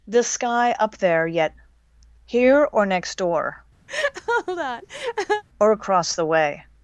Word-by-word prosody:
The 240 +4 +3
sky 240 0 +1
up 215 0 -1
there 165 -4 +2
yet 165 -2 0 0.7
here 255 +5 +5
or 220 -8 +2
next 185 -2 -3
door, 180 -3 -2 2.0
or 210 +1 +6
across 190 -5 +1
the 170 - -1
way? 155 -2 +1
200 Hz, 115 wpm, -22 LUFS, 170-235 Hz, 2.0 s, or